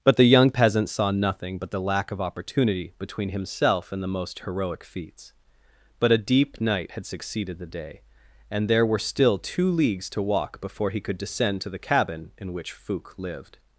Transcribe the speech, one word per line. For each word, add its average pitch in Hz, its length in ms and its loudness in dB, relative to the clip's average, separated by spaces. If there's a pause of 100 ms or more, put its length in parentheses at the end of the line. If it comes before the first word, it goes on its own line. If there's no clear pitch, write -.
But 135 140 6
the 131 60 8
young 127 260 8
peasant 110 400 4
saw 101 220 0
nothing 98 460 -2
but 92 140 -8
the 98 100 -4
lack 98 300 -2
of 98 80 -6
opportunity 92 800 -2
between 98 320 -6
himself 98 640 -2
and 98 100 -6
the 92 60 -4
most 92 320 -6
heroic 90 440 -6
feats. - 500 -14 (680)
But 117 120 4
a 113 60 6
deep 127 420 0
night 104 340 -2
had 98 140 -10
succeeded 90 520 -8
the 87 80 -10
day, 80 360 -12 (480)
and 104 200 -2
there 113 160 6
were 110 140 0
still 117 380 2
two 180 320 -2
leagues 131 420 0
to 107 100 -4
walk 98 400 -2
before 95 280 -4
he 101 120 -4
could 95 160 -6
descend 98 440 -2
to 98 80 -10
the 92 100 -10
cabin 87 580 -2
in 92 160 -8
which 87 180 -8
Fouque - 460 -8
lived. 87 420 -10 (180)